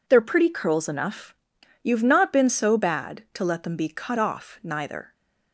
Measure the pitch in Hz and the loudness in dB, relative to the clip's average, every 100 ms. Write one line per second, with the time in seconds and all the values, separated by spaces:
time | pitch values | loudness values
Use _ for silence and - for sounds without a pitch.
0 | _ 247 226 339 339 - 175 160 156 143 | _ 4 4 2 2 0 -2 -2 -2 -6
1 | 160 - - _ _ _ _ _ - 240 | -6 -8 -20 _ _ _ _ _ -2 0
2 | 240 320 381 269 262 - 214 226 185 151 | 4 4 4 4 2 2 0 2 0 -4
3 | - - _ - 180 170 170 170 160 - | -8 -16 _ -6 -4 -4 -6 -6 -6 -6
4 | - 240 208 - - - 170 151 143 - | -6 -2 -2 -4 -14 -16 -10 -8 -8 -10
5 | - _ _ _ _ | -14 _ _ _ _